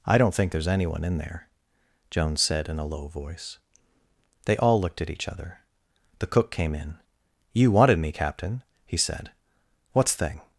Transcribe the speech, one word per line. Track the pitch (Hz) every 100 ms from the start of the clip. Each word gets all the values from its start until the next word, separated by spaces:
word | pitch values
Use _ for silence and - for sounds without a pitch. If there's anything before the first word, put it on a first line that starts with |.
"I | - 117
don't | 113
think | - 92
there's | 80 82
anyone | 95 87 78
in | 85 85
there," | - - _ _ _ _ _ _ _
Jones | 87 78 76
said | - 78 78
in | 78
a |
low | 76 76 73
voice. | 78 73 82 - - _ _ _ _ _ _ _ _
They | - 107
all | 120 113
looked | 90 -
at | -
each | - -
other. | 95 85 - _ _ _ _ _ _
The | -
cook | 120 -
came | - 80
in. | 76 73 80 _ _ _ _ _
"You | 113 127
wanted | 101 135 87
me, | 78
Captain?" | - 76 - 87 123 _ _ _
he | 85
said. | - - - _ _ _ _ _ _
"What's | 131 131
thing?" | - 78 73 -